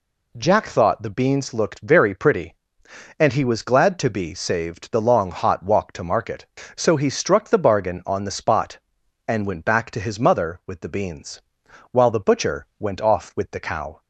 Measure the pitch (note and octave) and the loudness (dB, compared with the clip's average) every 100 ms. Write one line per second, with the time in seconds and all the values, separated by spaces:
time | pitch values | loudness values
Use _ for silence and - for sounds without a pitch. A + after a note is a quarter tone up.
0 | _ _ _ B2 B2 G#3 - - G#2 - | _ _ _ -4 2 2 2 2 4 2
1 | G#2+ G2+ B2+ C#3 C3 A2+ G#2 - G#2 E3 | -6 -2 0 0 -2 -2 -4 -4 2 4
2 | A2+ F#2+ D3+ G#2 D#2+ _ _ _ _ - | 4 2 0 0 -6 _ _ _ _ -20
3 | - _ D#3 B2+ B2+ A#2 - B2+ F#3 F3+ | -20 _ 2 2 0 -2 2 4 4 0
4 | C3+ G2+ E2 D2+ - F2+ E2 E2 - A2+ | -4 -4 -8 -8 -4 -4 -4 -10 -4 0
5 | A2 A#2+ F#2+ F2 G#2+ F2+ F2+ G#2 - - | 2 2 0 -2 -2 0 0 0 0 -12
6 | F2 G#2 - - - - - - - D#3 | -4 -4 -4 -12 -14 -20 -20 -2 0 2
7 | C#3+ - - G3+ - A3 C#3 G#2+ F2+ F2 | 0 -4 0 0 2 2 4 2 -2 -8
8 | - G2 G2+ - - G#2+ - - _ _ | -6 -6 -6 -4 0 0 0 -12 _ _
9 | _ _ - A2 G2+ E2+ F#2+ A2+ - A#2 | _ _ -4 -4 -2 -4 0 0 -2 -8
10 | G#2 G2+ C#3+ C#3 E2 F2 - F2+ F#2 G2+ | -8 0 2 2 -2 -8 -14 -12 -8 -6
11 | F#2+ D2 - - _ _ _ - _ A#2+ | -6 -8 -16 -20 _ _ _ -20 _ 2
12 | B2 A2 D3+ A#3+ G2+ C#2+ - _ G2+ F#2 | 4 2 0 0 0 -6 -12 _ -8 2
13 | A2 F#2+ - - F#2 F#2+ - E2 D2 D2+ | 4 4 0 -6 -6 -8 -8 -8 -8 -12